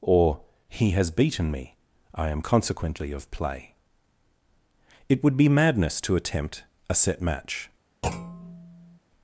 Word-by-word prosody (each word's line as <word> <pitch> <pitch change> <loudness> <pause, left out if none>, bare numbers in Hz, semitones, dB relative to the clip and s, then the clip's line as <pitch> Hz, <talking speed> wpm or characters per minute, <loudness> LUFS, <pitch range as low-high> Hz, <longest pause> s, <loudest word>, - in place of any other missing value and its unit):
or 85 -5 +4 0.3
"He 110 -3 0
has 90 -1 +1
beaten 90 - +1
me, 65 -4 -9 0.4
I 80 0 -3
am 75 0 -4
consequently 80 -6 -1
of 70 -2 -11
play. 65 -2 -8 1.3
It 135 0 +3
would 145 -3 +4
be 145 +1 +7
madness 145 - +3
to - - 0
attempt 75 +1 -4 0.3
a - - -1
set - - +5
match." - - -5
85 Hz, 125 wpm, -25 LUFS, -, 1.3 s, be